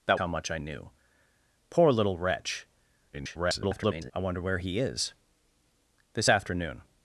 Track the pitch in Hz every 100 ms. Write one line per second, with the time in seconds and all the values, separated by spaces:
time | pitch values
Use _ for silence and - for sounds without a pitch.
0 | - 95 90 80 - 82 73 65 50 _
1 | _ _ _ _ _ _ _ - 165 113
2 | 101 87 90 80 - - - _ _ _
3 | _ 71 67 78 87 95 101 92 107 82
4 | 78 - 92 90 90 92 90 95 123 60
5 | - - _ _ _ _ _ _ _ _
6 | _ - 107 104 - 87 82 60 - _